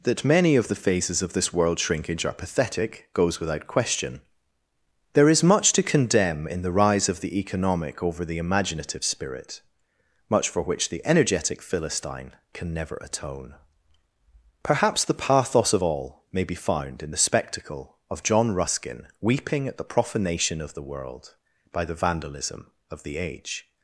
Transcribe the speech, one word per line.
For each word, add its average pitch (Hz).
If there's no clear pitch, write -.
That 120
many 160
of 117
the 101
phases 90
of 90
this -
world 85
shrinkage 82
are -
pathetic, -
goes 87
without 78
question. -
There 147
is 160
much 190
to 196
condemn 95
in 90
the 90
rise 101
of 92
the 87
economic 92
over 87
the 82
imaginative 85
spirit, -
much 104
for 87
which -
the 85
energetic 120
Philistine 69
can 85
never 80
atone. 69
Perhaps 175
the -
pathos 127
of 92
all 71
may 92
be 87
found 71
in 76
the 78
spectacle -
of -
John 110
Ruskin 78
weeping 135
at -
the -
profanation 87
of 76
the 73
world 67
by 85
the 82
vandalism 80
of 78
the 73
age. -